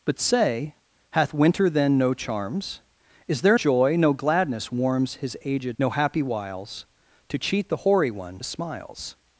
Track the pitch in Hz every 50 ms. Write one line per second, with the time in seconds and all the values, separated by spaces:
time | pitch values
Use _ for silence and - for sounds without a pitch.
0 | _ - 135 - - - 247 247 220 139 117 117 143 151 _ _ _ _ _ _
1 | _ _ - 160 147 - - 147 147 160 175 - 196 180 151 151 143 139 139 135
2 | 131 127 131 - - - 113 104 101 98 131 196 - - - - _ _ _ _
3 | _ _ _ _ _ - 160 120 147 196 220 233 - 151 131 123 131 135 160 170
4 | 165 151 139 135 139 147 160 180 185 151 120 110 - - 123 123 127 131 131 131
5 | 131 123 - - - 123 - - - 139 139 135 127 123 117 - 135 127 107 147
6 | 151 160 - 170 139 131 117 107 101 98 95 92 98 - - - - _ _ _
7 | _ _ _ _ _ _ - 139 - - - 202 202 _ 160 135 - 196 202 190
8 | 156 123 104 98 90 90 92 92 - - - - 170 165 135 98 92 - - -
9 | - - - _ _ _ _